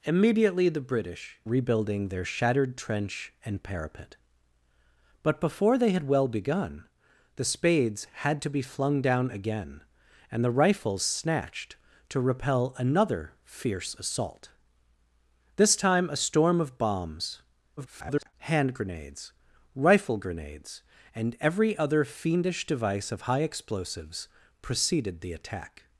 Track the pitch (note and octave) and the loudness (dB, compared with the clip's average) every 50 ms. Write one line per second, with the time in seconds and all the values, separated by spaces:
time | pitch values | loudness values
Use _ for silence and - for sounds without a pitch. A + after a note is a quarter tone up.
0 | - D3 D#3+ F3+ G#3 A#3 A3 A3+ A3 G3+ F3+ F3+ F3+ F3 D#3 D3+ C3 C3 C3 A2+ | 0 2 4 4 4 4 6 4 2 2 2 2 2 2 2 -2 -4 -2 -2 -2
1 | G2 F2+ E2 - - - - _ _ A2 A#2 C3 B2 A#2+ A2+ A2 G#2+ G#2 G#2 G2+ | -2 -4 -10 -12 -14 -18 -20 _ _ 0 0 0 2 2 2 2 2 0 -2 -2
2 | G2+ F#2+ F#2+ F#2 F2+ - - - B2 A#2+ B2 C#3 C#3 B2+ B2+ - - - A2 G#2 | -2 -4 -4 -4 -4 -6 -4 0 0 2 2 2 0 0 -4 -10 -6 -4 -2 -2
3 | G#2 F#2+ - - - - _ _ - A2+ G2+ F#2+ - F#2+ G2 F2 - - - - | -2 -4 -6 -10 -12 -14 _ _ -8 -6 -6 -6 -6 -8 -8 -6 -6 -8 -10 -14
4 | - - - _ _ _ _ _ _ _ _ _ _ _ _ _ _ _ _ _ | -18 -18 -20 _ _ _ _ _ _ _ _ _ _ _ _ _ _ _ _ _
5 | _ _ _ _ - D#3 D3+ - - D3+ - - G3 G#3+ B3+ C4 A#3+ A3+ F#3 F#3 | _ _ _ _ -2 -2 0 0 -2 -4 0 2 4 4 4 4 4 4 2 2
6 | D3 C3+ C#3 C#3 C3+ C3 A2+ G#2+ F#2+ B2+ D#3 G3 D#3+ E2+ D2 D2+ - _ _ _ | 2 2 2 4 4 2 0 -2 -2 0 -2 -2 -2 -4 -8 -12 -16 _ _ _
7 | _ _ _ _ _ _ _ - C3+ - - - - E3+ E3+ D#3 B2 A2+ G#2 G2+ | _ _ _ _ _ _ _ -4 -4 -4 -2 0 2 4 4 4 2 2 -2 -6
8 | - - - - - C#3+ D#3 C#3+ - D3 C#3+ C#3+ B2+ - - - C3+ C#3+ D3 C#3 | -12 -14 -14 -4 -2 -2 -2 0 -4 -2 -2 -2 -4 -4 -4 -2 0 2 2 2
9 | B2+ C3 B2+ B2+ B2+ C3 - G2+ G2 A2 G#2+ A2 F#2 C#2 C#2 D2+ - _ _ _ | 4 2 2 2 2 0 -4 -4 -4 -4 -4 -4 -6 -8 -12 -16 -20 _ _ _
10 | _ _ _ - _ _ - A#2 A#2 B2 A#2+ C3 D3+ G3 G3+ - - A2 G2 F#2+ | _ _ _ -20 _ _ -2 0 0 2 4 4 4 4 4 2 -2 -4 -2 -2
11 | - - - - - D#3+ D#3+ C3 D2+ - - - - _ - _ _ _ _ _ | -2 -4 -4 -4 -2 -2 -2 -2 -4 -6 -12 -14 -14 _ -18 _ _ _ _ _
12 | _ _ - C#3 B2 C3 B2+ C3 - C#3+ C3+ B2 B2 C3+ - - B2+ B2+ C#3+ F#3 | _ _ -4 0 0 0 0 0 0 0 2 2 2 0 -2 -2 0 2 4 2
13 | A3 E3+ A#2 E2 D#2 - _ _ _ - - - - B2+ G2 F2+ - - - - | 2 2 0 -4 -4 -10 _ _ _ -20 -18 -6 -4 -4 -2 -2 -6 -10 -12 -10
14 | G2 - - - A2 F#2+ - _ - - _ _ _ _ _ _ _ _ _ _ | -10 -6 -4 -4 -4 -6 -8 _ -20 -20 _ _ _ _ _ _ _ _ _ _
15 | _ _ _ _ _ _ _ _ _ _ _ - G#3 G#3 - - - F#3+ F#3 F3+ | _ _ _ _ _ _ _ _ _ _ _ 4 6 6 6 4 4 4 4 4
16 | F3 D3+ D3 - - - - D3+ D#3 E3+ F3 E3+ D#3+ C3+ B2+ _ A#2 G#2+ G2+ F#2 | 2 2 -2 -4 -4 2 4 6 6 6 4 4 2 -2 -2 _ 0 0 0 0
17 | F2 E2 D#2 D#2+ - - - - _ _ _ _ _ _ _ D3 C3+ - - - | -4 -6 -8 -8 -10 -10 -10 -14 _ _ _ _ _ _ _ -16 -16 -16 -16 -14
18 | - - C3+ D3 - _ _ _ - - E3 D3+ C#3 C3 B2 - G#2+ F#2+ F2 D#2 | -8 -2 -2 -2 -2 _ _ _ -4 0 2 2 2 2 0 -2 -6 -6 -6 -8
19 | D2 C#2 C#2 - - - _ _ _ _ _ _ _ _ _ C3+ C3+ E3+ G3+ G3 | -10 -14 -14 -16 -16 -18 _ _ _ _ _ _ _ _ _ 2 6 6 6 6
20 | - - A#2 G#2 F#2+ F#2+ E2+ E2 D#2 D2 D2 D2 - - - - _ _ _ - | 4 -2 -4 -4 -2 -6 -6 -6 -8 -10 -14 -14 -14 -16 -18 -18 _ _ _ -20
21 | - - _ A2+ A2+ A#2 A#2 - - D3+ E3+ G3+ A3 A3 G#3 - D#3 C#3 D3+ D3+ | -20 -16 _ -4 -4 -4 -4 0 0 0 2 2 2 2 2 0 0 2 4 2
22 | C#3+ B2+ - - - E3 E3 F3+ F3 F#3 E3+ - - - D#3 B2 A2+ G2+ G2+ G2+ | 2 0 -4 -4 -2 0 2 2 0 0 -2 -4 -4 -4 -2 0 0 0 0 -2
23 | F#2 - A2+ - - - B2+ C#3 D#3 D3+ - - - - A2 F#2+ F2+ - - F2 | -4 -6 -8 -6 -2 -2 0 0 0 -2 -4 -10 -8 -6 -6 -6 -4 -6 -8 -10
24 | D#2+ D#2+ F2 - - _ _ _ _ _ _ _ - - B2 - - - F3+ D#3+ | -12 -12 -12 -14 -14 _ _ _ _ _ _ _ -8 -4 -2 -2 0 0 0 0
25 | A#2 G2+ F2 D#2+ - F2+ E2 D#2 - - - F#2 - - _ - _ _ _ | -2 -4 -8 -6 -10 -10 -10 -10 -10 -10 -10 -10 -10 -12 _ -20 _ _ _